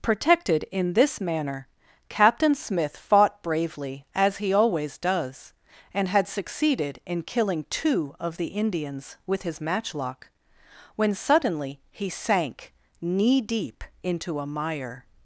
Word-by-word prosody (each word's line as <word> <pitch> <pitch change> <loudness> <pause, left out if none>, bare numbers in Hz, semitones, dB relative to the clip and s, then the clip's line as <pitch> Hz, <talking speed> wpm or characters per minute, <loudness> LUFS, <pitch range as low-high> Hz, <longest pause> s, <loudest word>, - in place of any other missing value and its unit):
Protected 220 - +3
in 180 -2 -1
this 255 +4 +4
manner, 145 -6 -3 0.4
Captain 235 +8 +5
Smith 170 - -3
fought 205 0 +5
bravely, 150 -4 -4
as 195 +1 +3
he 200 -1 -1
always 180 -9 +2
does, 175 -8 -3 0.4
and 195 0 0
had 195 0 +3
succeeded 195 - -1
in 175 -1 -3
killing 185 - -1
two 165 - 0
of 170 -1 -5
the 170 - -2
Indians 160 -10 -4
with 195 +1 -1
his 165 -4 -6
matchlock, 155 - -4 0.7
when 215 -1 +2
suddenly 155 - +1
he 200 -2 -5
sank 175 - -1 0.3
knee 200 +10 +3
deep 225 -2 -5 0.2
into 170 -3 -3
a 140 - -5
mire. 145 -4 -5
180 Hz, 130 wpm, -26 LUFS, 150-210 Hz, 0.7 s, Captain